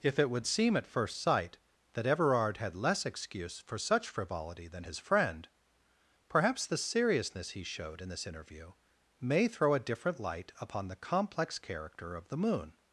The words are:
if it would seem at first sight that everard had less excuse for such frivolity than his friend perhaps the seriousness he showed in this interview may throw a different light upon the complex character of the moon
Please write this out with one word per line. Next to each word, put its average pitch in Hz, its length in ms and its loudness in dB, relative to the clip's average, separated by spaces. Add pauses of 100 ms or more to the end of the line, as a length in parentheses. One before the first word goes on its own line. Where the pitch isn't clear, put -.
if 139 160 2
it 143 140 4
would 120 160 -2
seem 226 280 4
at 123 120 2
first - 340 -2
sight 101 380 2 (340)
that 117 140 -2
everard 131 500 4
had 101 180 -6
less 156 300 0
excuse - 540 -8
for - 180 -8
such - 320 0
frivolity 85 580 -6
than 87 160 -10
his - 140 -10
friend 104 500 0 (800)
perhaps 208 380 2
the 160 120 0
seriousness 165 760 0
he 95 120 -8
showed 82 380 -8
in 92 80 -8
this 87 160 -8
interview 80 480 -12 (460)
may 151 280 4
throw 147 280 4
a 135 40 2
different 123 400 -2
light 90 400 -4
upon - 280 -4
the 92 80 -6
complex - 640 -2
character 85 580 -8
of 85 140 -10
the 139 80 -4
moon 165 360 0 (200)